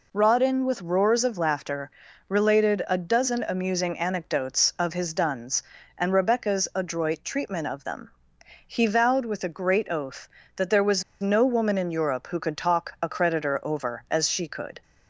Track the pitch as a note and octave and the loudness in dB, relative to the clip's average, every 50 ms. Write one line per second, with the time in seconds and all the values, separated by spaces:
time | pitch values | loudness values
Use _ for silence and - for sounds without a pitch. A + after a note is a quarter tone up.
0 | _ _ - G3+ G#3 G#3+ A#3 B3 B3+ C4+ C4 C4 C4 B3+ B3+ - F#3 E3+ F3 F#3 | _ _ 0 2 4 4 6 4 4 2 2 2 0 0 -2 -2 -2 0 2 4
1 | G3+ G#3+ A#3 A#3 A#3 B3+ G#3+ F3+ E3 D#3 D3 C#3 - - C#3+ C#3+ C#3 - _ - | 4 4 4 2 2 -2 0 0 0 0 0 0 -2 -6 -6 -6 -6 -12 _ -20
2 | - - - - _ _ F#3+ G#3 G#3 G#3+ G#3+ G#3+ G#3+ G#3 G#3 G3 - - F3+ F#3 | -20 -20 -20 -20 _ _ 0 2 4 4 4 4 4 4 2 0 0 -2 -2 -2
3 | F3 E3+ A#3 A#3+ C4 C4 A#3+ A#3+ - - F#3 F#3 F#3 F#3 F#3 E3+ F3+ F3 E3+ - | 0 0 0 0 2 0 -2 -2 -2 -2 -4 -2 -2 -2 -2 -2 -2 -4 -2 -2
4 | E3+ F#3 F#3+ F3 D#3+ _ - C#3+ C3 C3 - - - - - - F3 E3+ D#3+ F3 | -4 -2 -2 -4 -4 _ -2 -2 -2 -2 -2 0 0 0 0 -2 -4 -2 -2 -4
5 | F3+ E3 D#3+ F3+ F3 D3+ C3+ A#2+ A#2 C3 - - - - - - - _ _ - | -6 -4 -2 0 0 0 -2 -4 -8 -6 -6 -6 -6 -8 -20 -20 -20 _ _ -4
6 | F3 F#3 F#3+ F#3+ F#3 F#3 A#3+ B3 - G#3 G3 F#3+ F#3 - _ F#3+ F#3 E3 E3 E3 | -2 2 2 2 4 4 0 0 0 -2 0 0 -2 -2 _ -6 -6 -4 -4 -2
7 | D#3+ D#3 E3 - _ - - C#4 C#4+ - G3 E3+ D3+ C3 C3+ C#3 - - D2+ G1+ | -2 -2 -2 -4 _ -6 -6 -6 -4 -4 -6 -6 -4 -4 -6 -6 -6 -8 -8 -8
8 | - - _ _ _ _ _ _ - - - - _ _ - - A#3 G#3+ G3+ A#3 | -12 -20 _ _ _ _ _ _ -20 -20 -20 -20 _ _ 0 0 0 2 4 4
9 | A#3 B3 C4 C4+ A#3+ A3+ G#3 F#3+ - F3 D3+ - F#3 F#3 F#3 G#3 G#3 - F3 D#3 | 4 4 2 2 0 -2 -4 -4 -4 -6 -6 -2 0 2 2 2 2 0 -4 -4
10 | C#3 C3+ - - - _ _ - - _ _ - F#3+ F3+ A3 G3+ G3+ G#3 G3+ F#3 | -4 -6 -10 -14 -18 _ _ -20 -20 _ _ -4 0 2 2 4 4 4 2 0
11 | - _ _ _ G3 G3 G3+ A3 B3+ C4+ A#3+ A#3 A3 G#3+ G3+ F#3+ F3+ F3 E3 D#3+ | -2 _ _ _ 0 2 4 4 4 4 2 2 0 2 0 0 0 -2 -2 0
12 | D#3 D3 C3 B2+ - - - E3 - E3 D3+ - - F3 F3 E3+ - - - _ | 0 0 0 -2 -4 -6 -6 -4 -2 -4 -4 -2 0 2 2 2 0 -4 -6 _
13 | - D#3 - - F3+ E3+ E3 D#3+ D3 C#3+ C#3 - - D3+ D#3 C#3+ - B2 A#2+ A#2 | -6 -6 0 0 0 2 2 0 0 -2 -2 -2 -2 -4 -4 -2 -4 -6 -6 -6
14 | - _ - D#3+ D#3 - - - F3 - - - - - - - _ _ _ _ | -6 _ -2 0 0 0 -2 -4 -6 -6 -8 -10 -10 -10 -12 -16 _ _ _ _
15 | _ | _